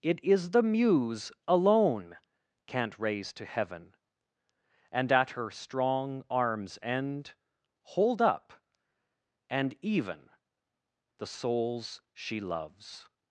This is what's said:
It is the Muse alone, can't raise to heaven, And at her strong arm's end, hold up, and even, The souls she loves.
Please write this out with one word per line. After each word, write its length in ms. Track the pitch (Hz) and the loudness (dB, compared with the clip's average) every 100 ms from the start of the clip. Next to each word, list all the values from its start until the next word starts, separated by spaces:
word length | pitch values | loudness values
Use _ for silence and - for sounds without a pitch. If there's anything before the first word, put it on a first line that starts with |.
It 220 | 156 170 | 0 0
is 260 | 180 196 175 | 2 2 4
the 140 | 226 | 2
Muse 680 | 220 220 240 160 117 113 - - - | 4 4 6 4 2 -6 -10 -12 2
alone, 680 | 180 190 220 196 110 87 85 _ _ _ _ | 4 6 6 4 2 -6 -20 _ _ _ _
can't 320 | - 127 117 101 | -8 -4 -4 -2
raise 360 | 107 104 95 | -2 -2 -6
to 120 | - | -12
heaven, 500 | 107 - 98 87 87 _ _ _ _ _ _ _ _ _ _ | -6 -4 -4 -8 -16 _ _ _ _ _ _ _ _ _ _
And 200 | 127 127 | -2 4
at 200 | 131 131 | 4 4
her 200 | - 110 | -4 -8
strong 720 | - - 131 131 135 135 135 - | -10 -8 -2 0 0 -4 -10 -4
arm's 520 | 127 120 110 95 - | 0 0 -2 -6 -8
end, 540 | 117 127 139 143 143 _ _ _ _ _ | -4 -4 -4 -6 -12 _ _ _ _ _
hold 360 | - - 214 226 | -6 0 2 4
up, 340 | 226 87 _ - _ _ _ _ _ _ _ _ _ | 2 2 _ -20 _ _ _ _ _ _ _ _ _
and 280 | 131 135 - | -2 -2 -4
even, 480 | 208 202 101 78 64 _ _ _ _ _ _ _ _ _ | -4 -2 -2 -10 _ _ _ _ _ _ _ _ _ _
The 100 | 104 | -14
souls 760 | - 123 120 117 120 110 - _ | -6 -4 -2 -2 -6 -10 -16 _
she 260 | - - 110 | -16 -8 -6
loves. 680 | 98 82 78 92 - - - _ _ | -4 -6 -8 _ -20 -20 -20 _ _